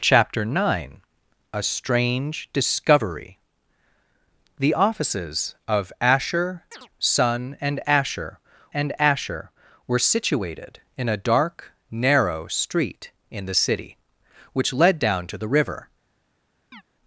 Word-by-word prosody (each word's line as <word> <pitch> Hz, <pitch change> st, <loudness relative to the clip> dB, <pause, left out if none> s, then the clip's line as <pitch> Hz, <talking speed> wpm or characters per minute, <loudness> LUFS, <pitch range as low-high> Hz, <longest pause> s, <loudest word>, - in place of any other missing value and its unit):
CHAPTER -, -, +5 dB
nine -, -, -2 dB, 0.5 s
A -, -, -3 dB
STRANGE 125 Hz, +4 st, -1 dB
DISCOVERY 130 Hz, -, +2 dB, 1.2 s
The 140 Hz, +3 st, +2 dB
offices 130 Hz, -, 0 dB
of 100 Hz, -3 st, -1 dB
Asher, 170 Hz, +8 st, +2 dB, 0.4 s
Son, 125 Hz, +3 st, +1 dB
and 145 Hz, 0 st, -2 dB
Asher 145 Hz, -2 st, 0 dB, 0.3 s
and 145 Hz, 0 st, -2 dB
Asher 145 Hz, -3 st, +1 dB, 0.3 s
were 125 Hz, 0 st, +1 dB
situated 125 Hz, -, 0 dB, 0.2 s
in 125 Hz, -, -4 dB
a 110 Hz, -2 st, 0 dB
dark, 145 Hz, -, 0 dB, 0.2 s
narrow 115 Hz, -, +2 dB
street -, -, -2 dB, 0.2 s
in 100 Hz, -, -9 dB
the 95 Hz, -, -6 dB
City, 90 Hz, -, +1 dB, 0.6 s
which 130 Hz, 0 st, 0 dB
led 165 Hz, +5 st, +5 dB
down 95 Hz, -7 st, 0 dB
to -, -, -8 dB
the 110 Hz, -, -7 dB
river. 150 Hz, +3 st, 0 dB
130 Hz, 105 wpm, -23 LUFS, 110-145 Hz, 1.2 s, CHAPTER